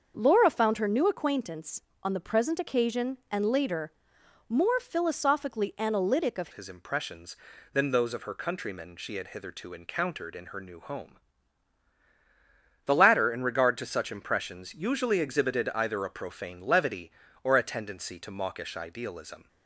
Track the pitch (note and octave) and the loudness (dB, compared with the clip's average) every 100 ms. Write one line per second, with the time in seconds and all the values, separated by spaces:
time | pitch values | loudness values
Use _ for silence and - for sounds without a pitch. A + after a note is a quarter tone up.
0 | _ - A#3 G4+ G4 - A3 G#3+ G#3 A3 | _ 2 6 8 6 6 2 4 2 2
1 | F#4 - D4 C#4 - D#3+ - - _ _ | 2 2 0 -2 -4 -10 -10 -14 _ _
2 | G3 F#3+ - A3 A#3+ E4 E4 B3+ A#3 A#3 | -4 -4 2 2 2 -2 0 2 2 2
3 | B3 C4 _ G3+ G#3 C4+ C4+ E3 D#3 _ | -2 -4 _ 0 2 2 2 -2 -4 _
4 | _ _ _ _ _ A#3 G4 B4 - E4+ | _ _ _ _ _ 4 4 2 0 0
5 | E4+ - C#4 D4 C4+ A3 G3+ - A3 G#3+ | 0 2 2 2 0 -2 -4 -2 0 2
6 | F#3 C#4+ D4 - F3 - F#2+ F2+ - C#3+ | 2 2 0 -4 -8 -10 -14 -14 -6 -6
7 | - E2+ F2 - - - - C3+ C#3+ B2+ | -6 -12 -16 -18 -20 -20 -2 0 2 2
8 | A#2+ A#2 - G2 - F#3 G#2+ F#2 E2+ F2 | 2 -2 -6 -6 -6 -4 -8 -8 -12 -12
9 | - G2+ F2 G#2+ F#2 - F2+ F2 E2+ - | -8 -8 -8 -10 -10 -12 -12 -12 -8 -4
10 | F3+ D3 E2+ F2 F2+ G2 F#2+ E2+ - C#3+ | -4 -4 -10 -12 -12 -12 -12 -14 -10 -10
11 | D2+ - _ _ _ _ _ _ _ _ | -10 -20 _ _ _ _ _ _ _ _
12 | _ _ _ _ _ _ _ _ - C#3+ | _ _ _ _ _ _ _ _ 0 8
13 | G3+ G3 A2+ A#2 B2+ B2 B2+ A#2+ B2 B2+ | 8 8 2 2 0 4 4 2 -2 -2
14 | - G2+ - G#2 - F#2 F#2 - G3 C4+ | -2 -8 -2 -2 -2 -12 -14 -6 -4 -2
15 | B3+ G3 C#3 D3 C3 B2 G#2 A2+ A2+ G#2 | 0 0 0 0 2 0 -2 -2 -2 -2
16 | F#2+ - F#2 - F2+ F2+ G2 F3 C#3+ F#2+ | -4 -6 -10 -8 -10 -8 2 2 2 -6
17 | E2+ _ - _ C3 C3 - A#2+ G2+ F#2+ | -12 _ -20 _ 2 4 2 -6 -8 -10
18 | - F2+ - G2 F#2+ - F2 F2 E2+ A2+ | -12 -12 -10 -6 -6 -6 -10 -8 -10 -8
19 | A#2 E2+ D2+ - - _ | -8 -8 -12 -16 -18 _